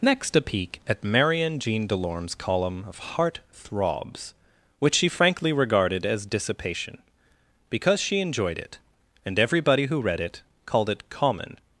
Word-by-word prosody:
Next 265 -8 +3
a 155 - +8
peek 95 -9 -5
at - - -2
Marion 155 +8 +3
Jean 110 -3 -1
Delorme's 85 -4 -3
column 90 0 -3
of 95 - -15
heart 165 +1 -2
throbs, - - -5 0.5
which 145 +1 +4
she 180 - +6
frankly 175 -2 +3
regarded 100 -10 +2
as 105 -2 -2
dissipation, 100 -1 -4 0.7
because 195 +1 +2
she 200 - +1
enjoyed 125 - -2
it, - - -11 0.4
and 95 -1 -6
everybody 140 +3 +4
who 145 +1 -1
read 85 -7 -1
it 85 +1 -6 0.2
called 110 -1 +1
it 105 - -5
common. - - -2
115 Hz, 145 wpm, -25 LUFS, -, 0.7 s, a